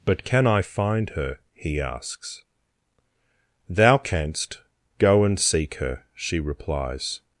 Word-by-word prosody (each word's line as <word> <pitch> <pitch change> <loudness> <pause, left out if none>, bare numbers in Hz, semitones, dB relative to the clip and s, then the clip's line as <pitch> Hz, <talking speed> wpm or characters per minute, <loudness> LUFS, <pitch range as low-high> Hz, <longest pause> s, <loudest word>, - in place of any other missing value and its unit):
"But - - +1
can 130 0 +3
I 105 -3 +4
find 105 +3 -2
her?" - - -5 0.2
he 75 -2 -5
asks. 65 -3 -8 1.3
"Thou 115 +9 +7
canst; 80 - -4 0.4
go 100 +1 +6
and 100 -2 +1
seek 80 -2 +2
her," - - -6
she 85 - -3
replies. 70 -3 -5
90 Hz, 120 wpm, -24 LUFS, 75-105 Hz, 1.3 s, Thou